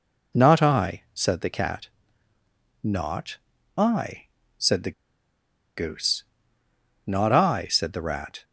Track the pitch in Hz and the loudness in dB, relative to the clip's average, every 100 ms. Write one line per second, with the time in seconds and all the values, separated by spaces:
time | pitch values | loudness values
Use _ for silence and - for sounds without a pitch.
0 | _ _ _ 123 131 160 151 131 90 - | _ _ _ 4 6 8 4 2 -2 -6
1 | _ - - 92 92 - 80 - - _ | _ -4 -2 0 -4 -2 -4 -6 -14 _
2 | _ _ _ _ _ _ _ _ 107 95 | _ _ _ _ _ _ _ _ -4 -2
3 | 76 85 - - _ _ _ - 220 196 | -4 -6 -8 -18 _ _ _ 0 2 2
4 | - - _ _ _ _ - 95 95 - | -4 -10 _ _ _ _ -2 -2 -2 -10
5 | _ _ _ _ _ _ _ - 82 78 | _ _ _ _ _ _ _ -8 -8 -4
6 | - - _ _ _ _ _ _ _ _ | -4 -4 _ _ _ _ _ _ _ _
7 | - 98 107 131 185 110 85 - 95 90 | -4 0 4 4 4 0 -2 -2 -2 -4
8 | 80 71 71 - _ | -4 -6 -8 -16 _